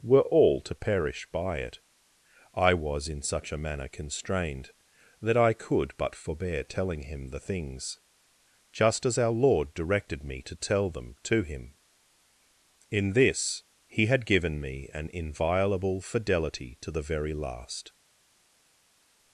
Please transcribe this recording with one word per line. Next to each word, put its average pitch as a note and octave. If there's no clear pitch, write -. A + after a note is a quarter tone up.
Were B2+
all F2+
to -
perish F2+
by E2+
it, B1
I F#2
was D2+
in D2
such -
a D#2+
manner D2+
constrained, D2+
that A2+
I A#2
could E2
but C#2
forbear D#2+
telling F2
him C2+
the C2+
things, C#2+
just -
as B2+
our A#2
Lord A2+
directed E2+
me C2+
to -
tell G2+
them A#1+
to A2+
him. C2+
In G2
this -
he A2
had B2+
given E2
me C2+
an D2+
inviolable F#2
fidelity E2
to -
the D#2
very D#2
last. B1+